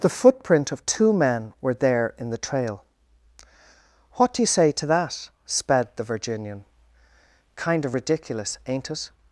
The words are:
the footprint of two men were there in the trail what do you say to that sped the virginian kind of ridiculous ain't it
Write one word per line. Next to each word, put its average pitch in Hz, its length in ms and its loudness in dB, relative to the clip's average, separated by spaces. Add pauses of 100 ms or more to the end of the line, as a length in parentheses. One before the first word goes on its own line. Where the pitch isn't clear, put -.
the 180 80 2
footprint 190 600 4
of - 160 -10
two 220 260 2
men 120 480 0
were 131 140 -2
there 123 420 2
in 120 140 -8
the 117 60 -4
trail 117 460 -6 (1300)
what 240 200 2
do - 80 -2
you 233 80 2
say 160 240 4
to - 160 -6
that 165 420 -2 (160)
sped 127 520 0
the 113 80 -6
virginian 107 600 -8 (920)
kind 165 280 -2
of 127 120 -2
ridiculous 123 720 -4
ain't 131 240 -6
it - 180 -10 (220)